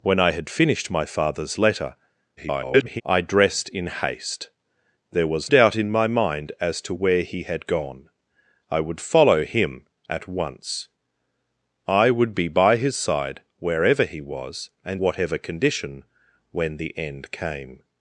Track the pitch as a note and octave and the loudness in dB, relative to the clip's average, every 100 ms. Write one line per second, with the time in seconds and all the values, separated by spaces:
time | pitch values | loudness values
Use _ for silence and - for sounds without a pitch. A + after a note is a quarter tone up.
0 | G2 F#2+ F2+ D#2+ D2+ - D#3+ B2+ - E2 | 2 4 4 2 -6 0 2 2 -2 -2
1 | D2+ - D2+ D2 D2+ - G#2+ G2 C#2 - | -2 -2 -2 -2 -8 2 2 2 -8 -10
2 | _ _ _ - E2 C#2 C2+ - - A#2 | _ _ _ -12 -6 -4 2 0 0 -10
3 | - F#2 F2 G2+ G2 - - F#2+ F2 - | -2 -2 2 4 4 2 -6 -6 -6 -4
4 | C#2 B1 - - - _ _ _ _ _ | -4 -4 -10 -12 -14 _ _ _ _ _
5 | _ F2+ D#2+ D#2 - C#3 A2 A2 G#2 A2 | _ -2 0 -2 4 6 6 4 0 0
6 | A2+ A#2 G2 D2+ D2 - F2 E2 - F2 | 0 0 0 -4 -8 -4 -4 -4 -8 -2
7 | F#2+ F2+ E2+ F2+ E2 E2 - E2+ C#2 C2 | 2 2 0 -8 -6 -8 -2 -4 -4 -12
8 | C#2 _ _ _ _ _ _ D#2+ D#2+ E2 | _ _ _ _ _ _ _ -4 -2 -6
9 | - D#3+ C#3+ D#2+ D2 A2+ E2+ C2 _ _ | 2 6 6 6 2 0 -2 -4 _ _
10 | - D#2+ - F#2 D#2 - - - - _ | -8 -8 -6 -6 -6 -8 -12 -12 -12 _
11 | _ _ _ _ _ _ _ _ - G2 | _ _ _ _ _ _ _ _ 0 4
12 | A#2+ A#2+ A#2 G2 E2+ E2 F#2+ A#2 C3+ - | 4 4 0 0 0 6 6 6 0 -2
13 | - D2+ C#2 C2+ _ _ E2+ D#2+ F#2 C#3 | -2 -2 -2 -10 _ _ -2 2 4 4
14 | A#2+ D#2+ C#2+ C2+ C2 - - _ F2+ F#2+ | 0 -4 -10 -10 -10 -12 -16 _ -8 0
15 | F#2 F2+ E2+ D#2 - E2 - - C#2+ C#2 | 0 0 -2 -2 -6 -2 -2 -2 -8 -14
16 | _ _ _ _ _ F2 D#2+ D2+ D#2+ - | _ _ _ _ _ -4 -4 -4 -8 -6
17 | D#2 C#2 - - E2 D2 C2 C2 _ _ | -8 -8 -14 -8 -8 -8 -12 -18 _ _